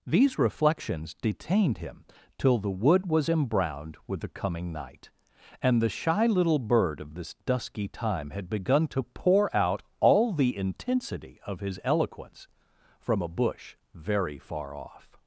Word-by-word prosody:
These 270 0 +4
reflections 80 - +1
detained 155 - 0
him - - -11 0.3
till 130 -2 +4
the 100 -2 -3
wood 150 - +4
was 160 -1 +2
embrowned 85 - -1
with - - -5
the - - -5
coming 85 -2 -5
night, 80 - -11 0.5
and 120 -3 +4
the 115 - +2
shy 165 - +1
little 175 -8 +3
bird 105 - +2
of 75 +1 -12
this 85 -2 -8
dusky 115 -5 -2
time 95 -12 -4
had 100 +2 -7
begun 130 - +2
to 135 - -2
pour 185 - +2
out - - +2 0.2
all 225 +1 +6
the 135 - +1
intensity 245 - -4
of 100 -2 -6
his 95 -2 -5
eloquence - - -2 0.5
from 100 - 0
a 85 - -3
bush 85 - -3 0.2
very 90 -3 -2
far 70 -1 -8
off. - - -14
110 Hz, 155 wpm, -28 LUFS, -, 0.5 s, all